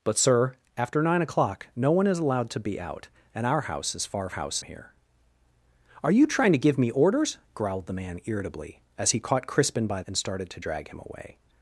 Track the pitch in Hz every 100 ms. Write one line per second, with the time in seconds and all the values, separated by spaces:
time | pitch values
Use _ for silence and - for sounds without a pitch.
0 | - 107 - 123 127 - _ - 123 151
1 | 160 175 165 - 120 98 - - 135 175
2 | 202 175 151 127 113 117 104 98 85 -
3 | - _ _ 107 120 151 - 73 - -
4 | - 101 95 - 71 - - - - _
5 | _ _ _ _ _ _ _ _ _ -
6 | 143 214 302 - 233 147 147 139 120 135
7 | 170 262 311 - _ - 101 95 87 92
8 | 92 87 - 107 98 - 76 - _ -
9 | 101 117 - 131 - - 139 120 110 98
10 | 92 95 - 95 92 - 85 78 76 82
11 | - - - - _ _